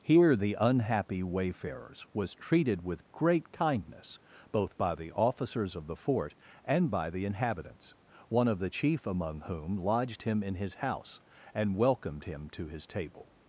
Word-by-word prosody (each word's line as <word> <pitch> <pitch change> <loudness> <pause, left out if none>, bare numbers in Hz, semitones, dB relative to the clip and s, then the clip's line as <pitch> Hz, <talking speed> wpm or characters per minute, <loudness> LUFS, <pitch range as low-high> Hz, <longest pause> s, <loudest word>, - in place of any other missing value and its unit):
Here 160 -2 +9
the 105 -1 0
unhappy 110 -5 +3
wayfarers 95 0 -4
was - - -2
treated 125 - +2
with 90 -1 -7
great 165 0 +3
kindness 140 - -2 0.3
both - - 0
by 85 - +1
the 80 +1 -10
officers 115 -3 0
of 80 -4 -9
the 85 - -6
fort - - -1 0.3
and 175 -3 +4
by 90 -8 -1
the 95 +3 -4
inhabitants, 100 -1 -4 0.3
one 120 +2 +4
of 110 -5 +2
the 95 -1 -1
chief 145 - 0
among 80 -6 -3
whom 90 +2 -5
lodged 110 +4 0
him 110 -2 +1
in 95 -1 -4
his 100 0 -5
house - - -4 0.3
and 105 -3 +1
welcomed 110 - +2
him 75 +1 -9
to 85 - -8
his 75 0 -10
table. - - -8
100 Hz, 165 wpm, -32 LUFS, 90-120 Hz, 0.3 s, Here